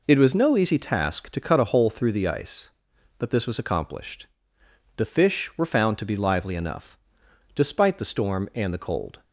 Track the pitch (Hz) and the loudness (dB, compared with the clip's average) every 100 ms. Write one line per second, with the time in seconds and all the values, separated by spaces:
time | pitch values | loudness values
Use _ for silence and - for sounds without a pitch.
0 | - 139 131 185 285 247 180 143 - 104 | 6 6 6 4 2 4 2 0 -2 -2
1 | 76 - - - - 156 123 127 113 - | -2 -4 -10 -10 2 2 4 4 2 2
2 | 120 104 92 - - - - _ _ _ | -2 0 -2 -4 -10 -16 -18 _ _ _
3 | _ _ 117 120 123 110 - 87 76 - | _ _ -2 -2 -2 -6 -2 -2 -2 -10
4 | - - - _ _ _ _ _ _ - | -14 -18 -20 _ _ _ _ _ _ -6
5 | 107 - 196 - - - 165 120 110 107 | -2 2 2 2 -8 -6 -2 2 0 0
6 | 104 101 98 92 95 87 82 - - _ | -4 0 0 0 -2 -6 -6 -8 -14 _
7 | _ _ _ _ _ - 143 - 196 - | _ _ _ _ _ -2 -2 2 0 0
8 | - - 101 95 101 120 98 90 - 73 | -6 -4 -2 -2 -4 -4 -4 -4 -4 -6
9 | 50 - _ | -6 -16 _